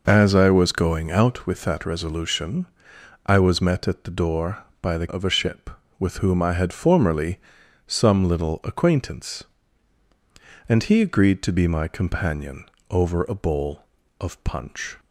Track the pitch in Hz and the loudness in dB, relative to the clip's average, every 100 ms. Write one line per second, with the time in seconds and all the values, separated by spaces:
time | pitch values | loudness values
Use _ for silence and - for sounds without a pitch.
0 | - 104 104 95 95 92 90 - 85 80 | 4 4 6 6 6 6 4 0 -2 -2
1 | 80 90 120 - - 85 - 78 90 85 | -2 2 2 0 -8 -6 -4 -6 -6 -6
2 | 82 82 82 - 82 147 180 _ - - | -6 -6 -6 -6 -4 -6 -8 _ -20 -20
3 | - _ - 98 92 90 90 90 - 87 | -20 _ 0 4 4 2 0 0 -4 -6
4 | - 85 85 80 82 98 - _ 92 82 | -8 -4 -2 -2 -4 -8 -16 _ -4 -4
5 | 85 92 92 - - - - - _ _ | -4 -4 -2 -2 -4 -8 -18 -20 _ _
6 | 92 - 95 90 87 87 90 - 160 180 | -6 0 0 2 0 0 -2 0 2 4
7 | 95 78 80 101 _ _ _ _ _ - | 4 0 -4 -8 _ _ _ _ _ 2
8 | 113 98 92 85 82 80 - - 170 151 | 4 4 2 0 -2 -4 -6 0 2 2
9 | - 64 - - - _ _ _ _ _ | -2 -14 -14 -14 -18 _ _ _ _ _
10 | _ _ _ _ - - - 113 - 220 | _ _ _ _ -20 -20 0 0 4 2
11 | 202 - 98 95 - 90 87 80 78 - | 2 4 4 4 0 0 2 0 -4 -4
12 | 90 - 87 76 71 67 - _ _ 90 | -4 -2 -4 -4 -8 -14 -20 _ _ 0
13 | 85 85 - 98 85 73 71 73 _ _ | 2 0 -2 -4 -2 -2 -4 -8 _ _
14 | _ _ 85 - - 71 - - - - | _ _ -10 -6 -6 -6 -10 -12 -14 -14
15 | _ | _